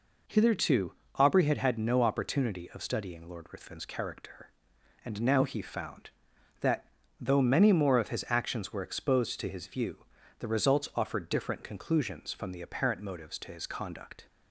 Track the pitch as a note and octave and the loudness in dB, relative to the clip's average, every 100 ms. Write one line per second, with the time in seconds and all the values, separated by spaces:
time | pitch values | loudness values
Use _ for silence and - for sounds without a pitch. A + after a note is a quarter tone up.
0 | _ _ _ G#3+ A#3 A3 - B2 F2+ - | _ _ _ 2 4 2 2 2 2 -8
1 | _ - C#3+ F#3+ D3 C3 C3 A2 A2+ B2+ | _ 4 6 6 4 2 0 0 2 4
2 | A#2 G#2+ G2+ C#3+ B2 F#2 F2 G2 - A2+ | 2 2 -2 0 0 -2 -10 -12 -4 -4
3 | G2+ E2 E2 E2+ D#2+ - - E2 - - | -4 -10 -10 -12 -12 -16 -14 -12 -10 -6
4 | G2 E2+ - - - _ _ _ _ _ | -6 -8 -16 -18 -20 _ _ _ _ _
5 | B2 G#2 A#2+ C#3 - A2 - F#2+ D#2+ - | -8 -2 2 4 2 -2 -6 -8 -8 -12
6 | - _ _ _ _ _ C3+ A#2 _ _ | -20 _ _ _ _ _ 0 0 _ _
7 | _ _ B2+ C#3 B2+ C#3+ G#3 F3 D3 B2+ | _ _ 0 4 4 6 6 6 6 4
8 | G#2 A#2 - A#2+ - A#2 G2 G#2 F#2 - | 2 -4 -2 -2 -2 -6 -6 -6 -6 -4
9 | - C3 A#2+ - G2 F#2 - C3 G#2+ - | 2 2 2 -4 -6 -8 -8 -4 -4 -6
10 | - _ - _ A2 A2 C3 C#3+ - - | -20 _ -20 _ -2 2 4 2 0 -4
11 | A2 G#2 D#2+ C3+ - G#2+ - G2+ - D#3+ | -2 -4 -2 -2 -2 -8 -8 -12 0 0
12 | B2+ D#2+ - - G2+ F2+ E2+ - C3 F#2+ | 0 -8 -10 -8 -8 -8 -10 -2 -2 -2
13 | G2+ F2 D#2 - - E2+ - - F#2+ E2+ | -6 -8 -10 -12 -12 -12 -10 -8 -8 -10
14 | - - - _ _ | -14 -20 -20 _ _